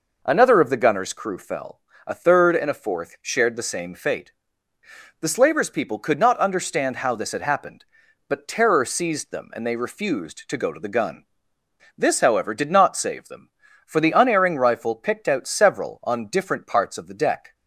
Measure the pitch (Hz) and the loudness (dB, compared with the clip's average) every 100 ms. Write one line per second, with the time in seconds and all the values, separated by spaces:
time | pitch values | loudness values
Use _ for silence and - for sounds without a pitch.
0 | _ _ - 165 247 214 127 131 120 98 | _ _ -2 4 6 6 4 4 2 2
1 | 95 - 113 90 - 80 64 - _ _ | -6 -10 -10 -10 -8 -10 -10 -18 _ _
2 | - - 170 180 175 170 147 135 107 85 | -12 0 4 6 6 2 -2 -6 -6 -6
3 | 85 - - 135 120 117 113 95 87 90 | -8 -14 -6 0 0 0 -8 -8 -10 -8
4 | 147 104 - _ _ _ _ _ _ - | -6 -6 -10 _ _ _ _ _ _ -20
5 | - _ 156 - 277 311 240 - 127 107 | -20 _ -6 2 2 2 -4 -4 -6 -6
6 | - 143 233 233 196 185 - 160 135 117 | -4 2 2 2 -2 -2 -4 -4 -4 -4
7 | 131 113 101 98 123 143 - - _ _ | -4 -4 -6 -6 -4 -6 -6 -20 _ _
8 | _ _ _ - - - 226 165 120 - | _ _ _ -8 -6 0 2 2 0 -4
9 | 170 151 - 78 - - 117 117 120 - | -4 -6 -8 -12 -12 -8 -6 -4 -6 -6
10 | 208 123 80 - - 135 98 78 104 113 | -4 -4 -6 -16 -10 -6 -6 -4 -2 -2
11 | 98 71 _ _ _ _ _ _ _ - | -4 -8 _ _ _ _ _ _ _ -2
12 | 277 339 139 104 87 110 143 196 180 - | 0 2 2 2 -2 -6 2 4 4 2
13 | 101 65 - 65 _ _ _ _ _ 160 | -6 -8 -14 -20 _ _ _ _ _ 0
14 | 160 170 254 202 185 151 123 117 113 110 | 2 4 4 4 0 2 0 2 -4 -4
15 | - 214 - 135 - - 202 107 73 55 | -4 -4 -2 -4 -4 2 2 2 -10 -8
16 | - 120 104 185 - 131 - 107 90 - | -6 -6 -4 -6 -4 -8 -2 -2 -2 -8
17 | 85 98 147 82 _ _ | -16 -4 -2 -2 _ _